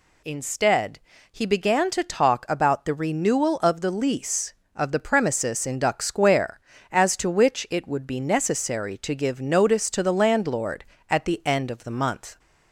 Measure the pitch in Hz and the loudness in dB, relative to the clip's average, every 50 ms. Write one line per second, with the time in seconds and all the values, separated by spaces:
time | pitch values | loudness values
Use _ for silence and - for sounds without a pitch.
0 | _ _ _ _ _ 156 151 143 170 - - - 214 214 190 131 107 98 104 - | _ _ _ _ _ -10 -10 -8 -8 -10 -4 2 4 4 4 4 2 -2 -8 -16
1 | _ _ _ - _ _ _ - 226 190 202 190 - 202 220 269 349 381 - 359 | _ _ _ -20 _ _ _ -6 0 0 0 0 2 2 2 2 0 0 -2 -4
2 | 349 - - - 151 131 123 120 - - 151 139 151 143 139 - _ 151 147 147 | -4 -4 0 2 4 4 4 2 -2 -6 0 2 4 2 2 2 _ -6 -4 -2
3 | 160 160 156 156 170 202 240 269 294 320 320 - - 170 170 165 170 185 180 202 | -4 -4 -2 0 0 2 2 2 2 0 0 2 2 2 2 2 -4 -4 -2 -2
4 | 262 277 226 135 - - - - - - _ _ _ _ _ - 147 139 143 147 | -2 -2 -2 -2 -4 -6 -6 -6 -6 -8 _ _ _ _ _ -6 -4 -2 -2 -6
5 | - - 269 277 247 160 - - - 120 113 - - 131 127 131 143 127 - - | -2 0 0 2 2 2 0 -2 -4 -4 -4 -4 -4 -6 -2 0 0 0 0 -2
6 | - - - - 202 202 185 131 87 - - _ _ _ - - - _ - 185 | -8 -6 0 2 4 6 6 4 2 -2 -8 _ _ _ -20 -20 -18 _ 2 2
7 | 185 190 - - - 180 175 190 233 262 - - - - - 175 - - 143 139 | 2 2 2 -2 -4 -2 4 4 4 4 2 -2 -8 -4 -6 -6 -4 -4 -6 -6
8 | 131 135 127 127 131 147 196 269 - - 156 - - - 123 110 104 101 98 - | -6 -6 -6 -6 -2 0 0 0 0 -2 -4 -4 -4 -4 -4 -4 -6 -6 -8 -8
9 | - - 147 135 143 135 127 131 131 139 160 180 202 220 220 214 - - - - | -6 -6 -4 -2 -2 -4 -2 -4 -2 2 4 4 4 4 2 0 -2 -4 -4 -2
10 | 180 185 180 185 208 220 226 220 190 156 127 113 113 101 71 - - _ _ _ | 0 0 2 2 2 2 2 2 0 -2 -4 -2 -4 -4 -6 -8 -12 _ _ _
11 | _ _ 156 156 - - 170 - _ 147 139 139 135 120 117 113 - 123 117 123 | _ _ -2 -2 0 -2 -4 -2 _ -2 -2 -2 -2 -6 -8 -10 -8 -8 -4 -2
12 | 135 127 107 - - - - _ _ _ _ _ _ _ | -2 -2 -2 -6 -12 -20 -20 _ _ _ _ _ _ _